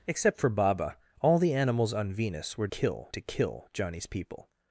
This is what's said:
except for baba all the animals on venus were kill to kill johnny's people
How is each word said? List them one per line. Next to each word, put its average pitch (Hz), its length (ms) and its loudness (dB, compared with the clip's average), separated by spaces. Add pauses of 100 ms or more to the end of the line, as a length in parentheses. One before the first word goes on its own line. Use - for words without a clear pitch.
except - 320 2
for 135 100 4
baba 98 480 2 (240)
all 165 160 6
the 170 160 2
animals 120 400 2
on 104 180 -2
venus 95 460 -4
were 107 100 0
kill 98 480 -2
to - 80 -8
kill 71 520 -4
johnny's 85 340 -6
people - 440 -10 (200)